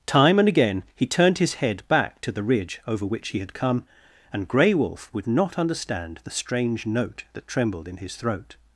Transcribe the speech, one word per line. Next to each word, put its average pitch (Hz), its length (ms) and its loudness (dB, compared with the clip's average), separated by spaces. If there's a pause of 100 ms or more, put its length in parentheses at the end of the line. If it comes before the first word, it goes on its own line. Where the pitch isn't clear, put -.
Time 151 340 6
and 208 80 6
again 113 360 2 (120)
he 135 100 0
turned 175 320 4
his 170 180 0
head 110 320 -2
back - 340 0
to - 100 -6
the 104 120 -6
ridge 104 440 0
over 104 180 -4
which 107 240 -6
he - 100 -4
had 98 140 -8
come, 127 320 -2 (480)
and 98 140 -4
Gray 170 260 4
Wolf 127 400 -2
would 104 140 -6
not 165 320 0
understand 104 640 -4
the - 80 -12
strange 120 540 -4
note 110 480 -4
that - 140 -14
trembled 95 400 -4
in 90 100 -12
his 90 180 -12
throat. 110 400 -6 (200)